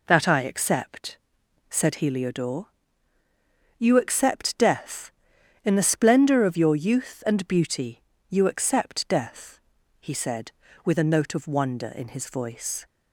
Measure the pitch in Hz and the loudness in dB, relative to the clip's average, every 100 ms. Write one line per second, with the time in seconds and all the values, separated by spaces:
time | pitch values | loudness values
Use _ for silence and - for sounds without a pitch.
0 | - 165 180 147 131 - - 147 - - | 4 2 4 0 -2 -6 -4 -4 -4 -16
1 | - - _ _ _ _ _ - 160 - | -18 -18 _ _ _ _ _ -2 -2 -2
2 | 147 131 123 123 123 135 208 _ _ _ | -4 -4 -6 -6 -6 -6 -10 _ _ _
3 | _ _ _ _ _ _ _ _ 233 247 | _ _ _ _ _ _ _ _ 4 4
4 | - - 269 - - - 220 135 - - | 2 0 0 0 -8 2 2 2 -6 -16
5 | - _ _ _ _ _ 220 196 175 - | -18 _ _ _ _ _ 0 2 0 4
6 | 226 254 277 262 196 170 160 151 175 247 | 6 6 6 4 2 2 2 2 0 -2
7 | - - 214 214 185 180 160 - 123 117 | -2 -6 -2 -2 0 0 0 -4 -8 -12
8 | _ _ _ 190 190 - - 262 - - | _ _ _ 0 0 0 -2 -2 -2 -8
9 | - 170 123 - - - _ _ _ _ | -2 -2 -2 -14 -20 -20 _ _ _ _
10 | - 143 135 113 - _ _ - - 170 | -10 -6 -6 -6 -10 _ _ -6 -2 0
11 | 156 156 143 170 - 143 135 123 113 - | 2 2 0 -6 -4 -2 -2 -4 -10 -10
12 | 120 131 - 131 120 117 - - - _ | -12 -10 -8 -8 -8 -8 -10 -10 -14 _
13 | _ | _